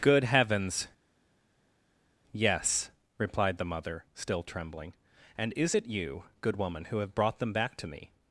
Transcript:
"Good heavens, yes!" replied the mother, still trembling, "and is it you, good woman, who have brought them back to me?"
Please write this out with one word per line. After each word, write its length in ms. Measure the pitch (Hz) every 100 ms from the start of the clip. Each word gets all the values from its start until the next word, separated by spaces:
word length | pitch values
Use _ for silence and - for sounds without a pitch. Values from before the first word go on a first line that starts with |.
"Good 220 | 143 143
heavens, 640 | 123 135 113 104 95 - - _ _ _ _ _ _ _ _ _ _ _ _ _ _
yes!" 580 | 104 110 85 - - - _ _ -
replied 400 | 107 - 98 87
the 60 |
mother, 420 | 90 82 82 82 -
still 280 | - - 92
trembling, 520 | - 92 82 80 80 - _ _ - -
"and 160 | 110 -
is 200 | 165
it 100 | 214
you, 380 | 120 104 80 69 - _
good 140 | 113
woman, 300 | 101 92 82
who 140 | 85 110
have 160 | 101
brought 260 | - 110 -
them 120 | 117
back 220 | 107 123 -
to 80 | 85
me?" 260 | 76 - _ _